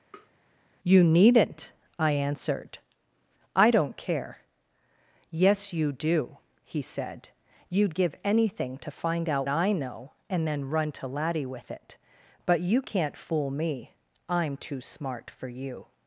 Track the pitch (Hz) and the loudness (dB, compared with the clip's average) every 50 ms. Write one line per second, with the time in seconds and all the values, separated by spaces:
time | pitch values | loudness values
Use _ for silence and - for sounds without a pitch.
0 | _ _ - - _ _ _ _ _ _ _ _ _ _ _ _ _ 175 190 185 | _ _ -20 -20 _ _ _ _ _ _ _ _ _ _ _ _ _ 6 8 8
1 | 175 165 160 170 190 233 247 233 165 - - - - - _ _ _ _ _ - | 8 8 8 8 8 8 8 6 4 4 -2 -14 -16 -16 _ _ _ _ _ -2
2 | 160 151 147 143 143 143 147 - - - 135 131 - - - - _ _ _ _ | 0 0 2 0 0 -2 -4 -4 -4 -4 -4 -4 -6 -14 -20 -20 _ _ _ _
3 | _ _ _ _ _ _ _ _ _ _ _ 185 208 233 240 202 151 139 240 - | _ _ _ _ _ _ _ _ _ _ _ 4 6 6 6 4 2 0 -4 -8
4 | - - 170 139 131 - - - _ _ _ _ _ _ _ _ _ _ _ _ | -4 -2 -2 -2 -2 -6 -12 -18 _ _ _ _ _ _ _ _ _ _ _ _
5 | _ _ _ _ _ _ - 160 180 190 208 202 - - 175 165 156 147 139 - | _ _ _ _ _ _ -2 2 2 2 2 2 -4 -6 -2 -2 -2 -2 -2 -2
6 | - 156 170 160 123 - - - _ _ _ _ _ _ - 156 131 - - - | -2 0 0 0 0 -2 -10 -20 _ _ _ _ _ _ -6 -6 -6 -4 -8 -8
7 | 127 95 87 - - - _ _ _ _ _ _ _ _ 170 196 208 190 151 - | -8 -8 -10 -14 -18 -20 _ _ _ _ _ _ _ _ 0 0 0 0 0 0
8 | 185 160 - - - 202 214 226 226 208 - - 147 127 127 - - 156 - - | -2 -2 -2 -4 -2 0 2 2 2 0 0 -4 -6 -6 -6 -8 -10 -12 -10 -6
9 | - 165 165 170 165 156 147 139 131 139 143 160 180 202 208 165 135 127 - 101 | -4 -2 -2 -2 -2 0 -2 0 0 0 0 0 2 0 0 0 -2 -6 -8 -12
10 | 127 139 _ _ _ _ 190 170 160 156 151 143 139 135 151 160 156 151 - - | -16 -18 _ _ _ _ -2 -2 0 -2 -2 -4 -4 -2 -2 -2 -2 -2 -6 -8
11 | - 127 131 143 156 165 170 160 139 127 131 123 - - 117 - _ - - _ | -8 -6 -4 -4 -4 -2 -2 -2 -4 -4 -8 -10 -10 -12 -14 -14 _ -20 -20 _
12 | _ _ _ _ _ _ _ _ _ - 175 165 180 175 214 262 254 - - 196 | _ _ _ _ _ _ _ _ _ 0 2 2 2 0 0 0 0 -2 -2 -2
13 | 160 147 - - - - 170 156 143 139 139 143 160 165 147 127 110 - _ _ | -2 -2 -4 -10 -6 -4 -2 -2 0 -2 -2 -2 -2 -2 -4 -6 -8 -16 _ _
14 | _ _ _ _ _ - 175 175 170 147 139 - - - 143 131 - - - - | _ _ _ _ _ -2 -2 0 0 -2 -4 -6 -8 -8 -8 -8 -8 -12 -12 -8
15 | 143 135 127 117 - - - _ - 127 120 127 135 135 123 95 101 _ _ _ | -8 -6 -6 -8 -12 -18 -14 _ -10 -10 -8 -8 -8 -8 -8 -10 -12 _ _ _
16 | _ | _